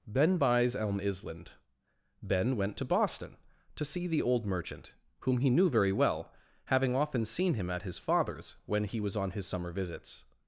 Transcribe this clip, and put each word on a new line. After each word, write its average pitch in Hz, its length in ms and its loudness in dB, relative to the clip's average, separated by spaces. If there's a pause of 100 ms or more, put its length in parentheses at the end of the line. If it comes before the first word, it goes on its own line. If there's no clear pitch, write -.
BEN 151 320 2
BUYS 123 360 4
ELM 101 240 0
ISLAND. 90 520 -4 (720)
Ben 98 320 2
went 101 220 -2
to - 80 -2
Boston 165 520 0 (380)
to 151 100 -2
see 175 220 -2
the 160 160 0
old 117 240 2
merchant, 90 480 -4 (260)
whom 127 200 0
he 135 100 2
knew 170 180 4
very 101 220 4
well, 95 420 0 (320)
having 131 300 2
often 131 280 0
seen 175 300 0
him 92 160 -2
at 90 140 -4
his 92 160 -6
father's 151 640 -2
when 104 200 0
he 107 160 -4
was 101 160 -2
on 98 140 -2
his 95 140 -4
summer 87 280 -4
visits. 87 520 -6 (240)